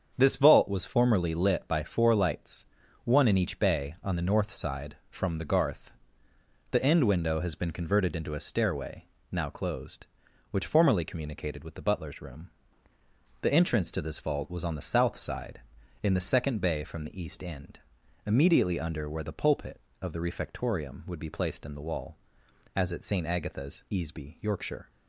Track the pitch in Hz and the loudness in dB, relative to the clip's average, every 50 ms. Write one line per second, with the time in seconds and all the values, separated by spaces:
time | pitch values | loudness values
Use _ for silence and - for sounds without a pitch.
0 | _ _ _ - 131 135 - - 135 151 147 110 - - 98 92 - - - 120 | _ _ _ 4 6 6 6 8 8 8 10 8 6 4 -2 -4 -4 0 2 2
1 | 123 123 113 92 85 82 80 82 90 98 90 - - _ 80 78 76 - - - | 4 4 4 2 2 0 0 2 2 2 2 0 -2 _ -2 -2 -2 -2 0 2
2 | 117 117 113 104 95 82 76 - _ - - - - _ _ _ _ _ _ _ | 4 4 4 4 2 0 0 -4 _ -10 -10 -10 -12 _ _ _ _ _ _ _
3 | _ 120 120 143 135 113 98 95 90 - - _ 107 95 85 73 71 73 80 - | _ 2 4 4 6 6 4 4 2 0 0 _ 2 2 2 0 -2 -6 -8 -8
4 | - 98 90 85 87 92 101 110 101 - - - - 80 67 69 71 73 - - | -4 -4 -2 0 0 2 2 2 0 0 -6 -6 -6 -4 -4 -6 -8 -10 -12 -16
5 | _ _ - - - 87 85 80 82 73 98 92 80 71 69 - - - - _ | _ _ -6 -4 -2 -2 -2 -4 -2 0 0 0 0 0 -4 -8 -16 -20 -20 _
6 | _ _ _ _ _ _ _ _ _ _ _ _ _ _ - 123 - 139 165 175 | _ _ _ _ _ _ _ _ _ _ _ _ _ _ 0 2 2 4 4 4
7 | 135 104 98 87 80 80 80 80 85 87 78 _ 87 85 - - 85 78 98 104 | 4 4 2 2 2 0 0 0 -2 -4 -4 _ -4 -4 -4 -6 -2 0 2 2
8 | 92 87 76 82 80 78 73 73 - - - 117 113 98 80 71 65 - - - | 2 0 -2 -4 -4 -4 -4 -4 -6 -4 0 0 0 0 0 -2 -6 -8 -10 -14
9 | - _ _ _ _ _ - 87 78 73 - - 95 90 78 65 69 - - - | -18 _ _ _ _ _ -4 -4 -4 -4 -4 -4 -4 -4 -2 -4 -6 -10 -12 -14
10 | - _ _ _ _ _ _ _ _ _ - 98 - - - 156 170 156 113 90 | -16 _ _ _ _ _ _ _ _ _ -4 -4 -4 2 4 4 6 6 4 2
11 | 78 - - 82 78 76 73 - - 76 71 71 80 82 - - 76 98 104 - | 0 -2 -4 -6 -6 -6 -6 -6 -6 -6 -6 -6 -10 -10 -10 -4 0 0 0 0
12 | 82 73 71 - 73 69 64 78 92 - _ _ _ _ _ _ _ _ _ _ | -2 -10 -10 -10 -12 -12 -12 -12 -14 -16 _ _ _ _ _ _ _ _ _ _
13 | _ _ _ _ _ _ - _ - 110 139 160 180 - - 110 87 - - 92 | _ _ _ _ _ _ -14 _ -2 2 4 4 4 4 2 0 0 0 -2 -4
14 | 73 78 73 - - 80 73 71 73 - 87 85 82 85 80 76 - - - 120 | -4 -4 -6 -4 -4 -4 -2 -2 -4 -4 -4 -4 -2 -2 -4 -2 -4 0 2 2
15 | 127 117 - - - - 67 65 60 - - - - - - - - - _ - | 2 0 -2 -4 -6 -6 -6 -8 -8 -12 -14 -18 -20 -20 -20 -20 -20 -20 _ -4
16 | - 101 95 92 - - - 127 - 139 127 104 90 90 80 73 76 - - 80 | 0 0 2 2 2 2 2 2 2 0 -2 0 0 0 0 0 -4 -6 -6 -8
17 | 76 - - 92 85 76 - - 92 87 80 69 69 - - - _ _ _ _ | -8 -8 -6 -8 -6 -6 -6 -6 -6 -8 -8 -8 -12 -16 -18 -20 _ _ _ _
18 | _ - _ _ _ 104 104 127 156 185 170 135 101 90 87 71 78 82 78 78 | _ -20 _ _ _ 2 4 4 6 6 6 4 4 2 0 0 -2 -2 -2 -4
19 | 76 76 76 80 78 - - - - 151 147 - - - - - _ _ _ _ | -4 -4 -4 -4 -6 -6 -6 0 2 2 2 2 -2 -12 -12 -14 _ _ _ _
20 | - 87 78 85 85 85 - - 82 - - - 127 123 104 85 73 67 67 78 | -8 -6 -4 -2 -2 -2 -2 -4 -6 -6 -4 -4 -2 -2 0 -2 -4 -6 -10 -12
21 | 80 90 87 78 76 78 - - 92 80 - - - 76 73 71 73 80 80 69 | -8 -8 -8 -6 -6 -8 -4 -2 -2 -2 -2 -4 -8 -8 -10 -8 -6 -6 -6 -6
22 | 67 69 76 _ _ _ _ _ _ _ _ _ _ - _ 98 92 87 90 - | -6 -10 -16 _ _ _ _ _ _ _ _ _ _ -8 _ -2 0 0 -2 -4
23 | - - 107 92 80 76 87 90 76 80 - - 69 69 - - _ _ 107 92 | -2 -2 -2 -2 -2 -2 -2 -2 -4 -4 -6 -6 -6 -6 -6 -8 _ _ -2 -2
24 | 85 76 - 78 69 73 - _ - 107 104 - - - 71 57 - _ _ _ | -2 -2 -6 -10 -12 -12 -12 _ -4 -4 -2 -2 -4 -8 -8 -10 -12 _ _ _
25 | _ | _